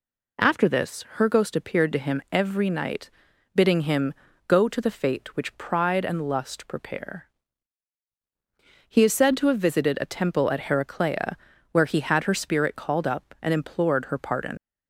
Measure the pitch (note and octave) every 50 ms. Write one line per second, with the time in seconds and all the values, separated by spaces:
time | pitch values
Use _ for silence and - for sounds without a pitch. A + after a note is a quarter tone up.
0 | _ _ _ _ _ _ _ - - C4+ - - A3 E3 C#3 B2+ - - - -
1 | - - - - A3 A3 - A3+ G#3 - - D#3+ _ - - F3 D#3+ D#3 D#3 C#3+
2 | C3+ C#3+ C#3 C#3 - _ - F3+ G3 G3 G3 G3 G3+ F#3+ F3 D3+ D3+ - - -
3 | - - _ _ _ _ _ _ _ _ _ - D3+ D#3+ F3 E3+ D3 D3+ D3+ C#3+
4 | C#3 C3+ - _ _ _ _ _ _ - F3+ F#3 G#3+ A#3 - B3 A#3 A3+ - -
5 | - C3+ C3 - _ - - - C#3+ - _ - - - F3+ E3+ E3+ F3 F#3 F#3+
6 | F#3 - E3+ E3 D3+ C#3+ C#3 C3 C3 - - - - - - - - - - -
7 | - - - F3 - _ _ _ _ _ _ _ _ _ _ _ _ _ _ _
8 | _ _ _ _ _ _ _ _ _ _ _ _ _ _ _ _ _ _ - A#3
9 | A3 G#3+ - - C4+ C#4 C4+ C4 C#4+ C#4+ C4+ G#3+ F#3 E3+ - D#3+ D3 D3+ C#3 -
10 | - _ - - F#3 F3 - D3+ C#3 - C#3 C3+ - - C#3+ C#3 C#3 - - -
11 | F3+ D#3 - - - - - _ _ _ _ _ _ _ - E3 D#3+ - - D#3
12 | C#3 - D#3 D#3 - F#3+ G3 - - _ E3+ D3+ D3+ D3 - - - - D3 E3
13 | D#3+ C3+ B2+ - _ _ - _ - D#3+ D#3+ D#3 D3 - - - E3+ E3+ C#3+ C3
14 | B2+ - C#3+ C3+ - - B2 B2+ - - - - _ _ _ _ _